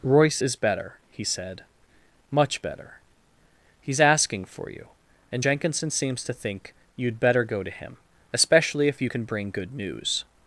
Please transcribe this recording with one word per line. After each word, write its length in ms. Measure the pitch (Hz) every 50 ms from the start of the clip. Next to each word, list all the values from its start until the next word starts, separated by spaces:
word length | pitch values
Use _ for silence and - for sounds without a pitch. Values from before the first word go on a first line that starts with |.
| -
"Royce 380 | 131 135 151 156 156 - -
is 160 | - 131 -
better," 400 | _ - 107 95 92 85 92 - _ _ _
he 140 | _ - 104
said; 380 | - - - 92 92 92 90 - _ _ _ _ _ _ _ _ _ _ _ _ _
"much 300 | 135 147 147 - - -
better. 400 | - 82 71 - - - - - _ _ _ _ _ _ _ _ _ _ _ _ _ _ _ _
He's 160 | _ - 135 135
asking 460 | 151 143 151 151 - - 113 98 92
for 260 | - - - - -
you, 200 | - - - - _ _ _ _ _ _ _ _
and 140 | - 123
Jenkinson 500 | 127 139 139 143 - 165 147 - 165 156
seems 320 | - - 143 135 127 120 -
to 100 | - 120
think 400 | - - 107 98 95 _ - _ _ _ _ _
you'd 220 | - 123 120 113 113
better 260 | 131 123 123 127 117
go 200 | 107 113 101 92
to 60 | 95
him, 260 | - - - - - _ _ _ _ _ _ _ -
especially 540 | - - - 165 160 156 - - 147 147 143
if 120 | 135 -
you 80 | 131
can 200 | 117 - 120 113
bring 260 | - 117 104 101 101
good 240 | 90 101 92 87 131
news." 500 | 143 101 90 - 57 - - - - - _ _ _ _